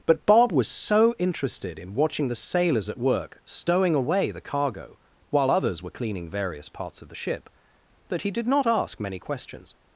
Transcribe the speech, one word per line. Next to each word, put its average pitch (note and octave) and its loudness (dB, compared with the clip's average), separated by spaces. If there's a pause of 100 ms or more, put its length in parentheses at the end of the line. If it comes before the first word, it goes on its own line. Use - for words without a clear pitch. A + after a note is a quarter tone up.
But D#3+ 2
Bob A3+ 8
was C3+ 4
so A3 2
interested B2+ -4
in F2+ -10
watching D3 0
the A#2+ -2
sailors D3+ 0
at G#2 -8
work A2+ -2
stowing F3 0
away C#3+ 0
the E2+ -8
cargo, A#2+ -4 (320)
while D3 4
others A#2 2
were F2+ -8
cleaning G2 -4
various F2 -4
parts - -10
of D#2 -16
the G2 -16
ship, - -6 (600)
that F3 -2
he G3+ -2
did A3 -2
not C4+ 2
ask G#3+ -2
many G2 -4
questions. - -10 (200)